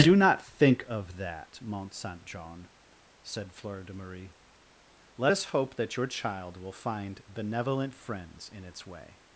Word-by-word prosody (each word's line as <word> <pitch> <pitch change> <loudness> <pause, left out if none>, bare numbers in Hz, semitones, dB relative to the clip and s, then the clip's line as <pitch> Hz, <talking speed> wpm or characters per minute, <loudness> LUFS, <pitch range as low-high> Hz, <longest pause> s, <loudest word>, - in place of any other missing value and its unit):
"Do 170 +4 +11
not 190 -1 +8
think 135 -4 +6
of 100 -6 -6
that, 85 -4 -8
Mont 100 -4 -8
Saint 90 -3 -9
Jean," 85 +1 -13 0.5
said 100 -5 -8
Fleur 100 -1 -10
de 100 - -14
Marie; 95 -1 -13 0.8
"let 130 +8 +5
us 195 -1 +6
hope 135 -6 0
that 115 -2 -2
your 125 - +1
child 95 -8 -5
will 95 +1 -10
find 100 -1 -6
benevolent 120 +6 -2
friends 95 -11 -10
in 100 -3 -14
its 90 -1 -13
way." - - -16
100 Hz, 160 wpm, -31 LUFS, 95-125 Hz, 0.8 s, Do